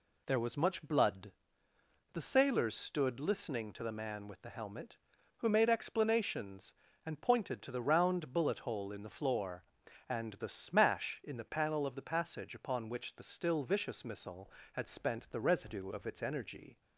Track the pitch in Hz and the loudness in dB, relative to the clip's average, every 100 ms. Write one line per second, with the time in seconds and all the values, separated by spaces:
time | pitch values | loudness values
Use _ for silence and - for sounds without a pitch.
0 | _ _ - 131 117 - 175 - 139 143 | _ _ -2 0 0 2 0 0 0 6
1 | 110 95 98 _ _ _ _ _ _ _ | 6 4 -16 _ _ _ _ _ _ _
2 | _ 165 - 262 277 214 117 - - 151 | _ -6 4 4 6 4 2 0 -2 2
3 | 135 120 156 208 - 127 110 - 117 110 | 2 2 -2 0 0 -2 -4 -4 -4 -2
4 | 110 107 104 98 110 113 104 104 233 - | -4 -6 -8 -10 -12 -8 -8 -8 -10 -16
5 | _ _ _ _ 226 214 226 226 - 226 | _ _ _ _ 2 4 4 2 0 0
6 | 214 226 - 139 101 98 - _ _ _ | 4 2 0 -4 -6 -10 -16 _ _ _
7 | - 156 - 240 - 120 - 123 120 160 | -8 -2 4 4 2 -4 -4 -2 4 6
8 | 180 180 147 151 151 113 - 107 98 104 | 6 2 0 2 2 2 -2 -2 -4 -6
9 | 104 - 139 120 95 90 _ _ - - | -8 -2 0 2 0 -6 _ _ -20 -20
10 | - 120 113 98 107 - - 190 175 92 | -4 -2 -2 -6 -6 -6 2 6 6 4
11 | - - - 123 110 156 156 156 139 127 | -4 -8 -8 -8 -6 -2 0 0 -2 -4
12 | - 165 165 - 101 - - 123 110 120 | -2 -2 -2 -6 -8 -10 -2 -2 -2 -4
13 | - - - - 170 160 123 196 - - | -6 -10 -10 -2 0 0 0 0 -2 -6
14 | 120 104 - 90 98 - - - 123 - | -6 -6 -8 -10 -14 -18 -10 -8 -6 -4
15 | 131 113 - 117 127 180 104 104 95 104 | -2 -4 -6 -2 2 2 0 -6 -4 -6
16 | 110 - 120 147 - - - - _ | -6 -4 -4 -4 -6 -12 -16 -20 _